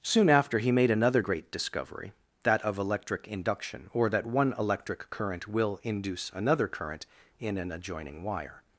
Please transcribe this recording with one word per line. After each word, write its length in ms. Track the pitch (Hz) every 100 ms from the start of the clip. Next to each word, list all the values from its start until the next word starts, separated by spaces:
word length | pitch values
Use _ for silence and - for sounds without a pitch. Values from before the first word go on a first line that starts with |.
Soon 260 | - 226 185
after 300 | 143 - 113
he 120 | 123
made 180 | 123 123
another 320 | 107 120 127
great 320 | 95 85 -
discovery, 640 | 87 - 80 65 - 101 - _ _
that 180 | 117 110
of 160 | 107 101
electric 500 | 98 104 - 95 -
induction, 600 | 101 92 104 - - 82
or 160 | 120 113
that 160 | 104 113
one 280 | 123 135 110
electric 520 | 104 98 - 95 -
current 380 | - 104 87 -
will 320 | 107 107 101
induce 480 | 117 104 98 90 -
another 340 | 95 113 151 104
current 380 | - 78 78 - - _ _
in 200 | 110 98
an 140 | 87
adjoining 520 | 85 87 82 73 76
wire. 400 | 98 92 71 - _